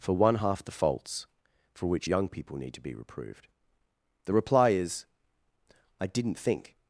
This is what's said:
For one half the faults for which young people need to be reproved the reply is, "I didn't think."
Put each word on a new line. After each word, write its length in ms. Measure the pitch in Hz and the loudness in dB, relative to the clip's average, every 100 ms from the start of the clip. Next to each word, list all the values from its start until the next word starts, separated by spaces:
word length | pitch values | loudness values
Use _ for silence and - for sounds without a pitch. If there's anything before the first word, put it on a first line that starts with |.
For 160 | - 92 | -2 4
one 200 | 107 113 | 4 4
half 280 | 107 98 | 0 -2
the 160 | - - | -8 -2
faults 460 | 78 67 - - - _ _ _ _ | 0 0 -8 -12 -12 _ _ _ _
for 140 | - 87 | -8 -2
which 200 | 87 82 | -2 0
young 220 | 90 98 | -2 -2
people 280 | - 69 69 | -8 -12 -10
need 200 | 65 64 | -10 -12
to 40 | |
be 140 | 65 | -12
reproved 540 | 55 57 - 55 - _ _ _ _ _ _ _ _ - | -12 -14 -14 -14 -16 _ _ _ _ _ _ _ _ 2
the 80 | |
reply 400 | 107 - 135 123 | 2 6 6 6
is, 340 | 95 87 - - _ _ _ _ _ _ _ _ _ | 4 0 -6 -12 _ _ _ _ _ _ _ _ _
"I 40 | 95 | -4
didn't 320 | 123 117 - | -2 -2 -2
think." 380 | - 85 - _ | -2 -2 -6 _